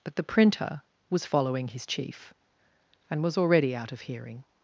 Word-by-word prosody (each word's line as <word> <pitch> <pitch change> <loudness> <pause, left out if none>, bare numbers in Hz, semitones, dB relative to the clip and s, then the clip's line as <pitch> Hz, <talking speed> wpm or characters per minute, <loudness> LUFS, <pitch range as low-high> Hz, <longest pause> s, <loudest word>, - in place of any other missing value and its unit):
But - - -11
the - - -2
printer 210 -8 +3 0.3
was 180 -3 -1
following 130 -3 0
his 120 0 -11
chief - - -7 0.8
and 155 0 -2
was 170 +1 -1
already 165 -8 +4
out 115 0 -8
of 125 - -11
hearing. 120 0 -11
135 Hz, 170 wpm, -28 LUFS, 125-170 Hz, 0.8 s, already